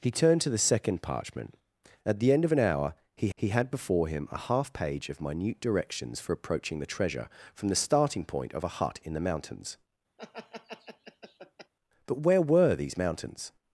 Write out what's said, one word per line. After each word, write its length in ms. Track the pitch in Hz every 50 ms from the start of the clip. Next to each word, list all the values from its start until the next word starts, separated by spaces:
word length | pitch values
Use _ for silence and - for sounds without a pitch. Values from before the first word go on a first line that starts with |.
He 100 | - 127
turned 300 | - - 165 165 165 165
to 80 | - 147
the 80 | 117
second 440 | 104 - - 120 110 - 113 95 82
parchment. 540 | - - 67 57 50 - - - 55 - - _ _ _ _ _ _ - - _ _
At 140 | 107 104 101
the 120 | 117 127
end 140 | 139 151 165
of 80 | 160 156
an 60 | 139
hour 360 | 117 95 78 71 71 73 - _ _ _ _
he 140 | - - 101 -
he 140 | - - 101
had 220 | 95 120 127 127
before 380 | - - - - 92 85 82 78
him 200 | 78 76 73 -
a 60 | - -
half 360 | - - 120 131 139 - _
page 360 | - 90 76 71 71 - -
of 100 | 73 -
minute 400 | 76 71 76 82 95 110 - _
directions 600 | - 120 104 90 - _ - - 69 60 58 -
for 120 | - -
approaching 480 | 85 - - - 78 71 - - 80 76
the 80 | 71 -
treasure 420 | - - 101 85 71 62 57 - - - - - _
from 140 | - 104 101
the 80 | 95
starting 480 | - - - 151 147 147 143 - 104 80
point 280 | - - 71 64 -
of 120 | - 76 87
a 120 | 87 -
hut 220 | - - 62 - - -
in 100 | 80 80
the 60 | 78
mountains. 580 | 87 90 82 76 - - - 50 - - - _ _ _ _ _ _ _ _ _ 226 - _ 233 - _ - 220 _ _ 226 - _ - - _ _ 226 _ _ - - _ _ 185 _ _ - - _ _ _ _ _ _ _ _
But 140 | - 123 135
where 220 | 151 175 185 190
were 340 | 165 143 156 175 180 143 90
these 200 | 67 71 67 -
mountains? 560 | 85 90 87 82 - - - - - - - _ _ _ _